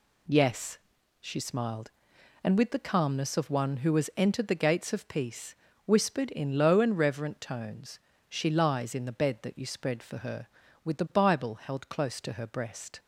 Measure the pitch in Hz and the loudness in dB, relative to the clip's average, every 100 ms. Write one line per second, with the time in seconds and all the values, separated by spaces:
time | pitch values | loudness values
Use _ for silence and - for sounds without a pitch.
0 | _ _ - 147 135 - - - _ _ | _ _ 2 4 4 0 -12 -14 _ _
1 | _ _ - 151 - 131 120 110 110 _ | _ _ -8 -8 -4 -4 -4 -6 -12 _
2 | _ _ _ _ 180 196 247 269 - 190 | _ _ _ _ 2 4 2 -2 0 2
3 | 147 135 139 - 143 139 135 135 160 156 | 2 0 -2 -2 0 0 0 0 2 2
4 | 147 - 196 196 208 180 151 175 - 208 | 0 2 2 2 -2 2 2 2 -2 -6
5 | - 160 123 - - - _ _ - 214 | -4 -4 -4 -8 -16 -18 _ _ 2 2
6 | - - 269 - 143 139 156 190 233 185 | 2 -4 -4 -4 -2 4 6 6 4 2
7 | 147 139 151 - - 123 110 117 123 - | 2 0 -8 -8 -8 -6 -6 -10 -14 -18
8 | _ _ _ - 160 156 160 131 120 135 | _ _ _ -2 2 4 4 2 -4 -6
9 | 123 117 147 117 - - 131 - 139 117 | -6 0 0 0 -10 -10 -10 -6 -4 -6
10 | - 117 117 113 117 _ _ _ 160 151 | -8 -10 -8 -8 -12 _ _ _ -6 -4
11 | 170 202 196 156 120 110 - 135 - - | 0 4 6 4 0 -8 -6 -8 -6 -4
12 | 139 - - 107 113 135 110 - - - | -2 -4 -8 -8 -6 -6 -6 -8 -16 -18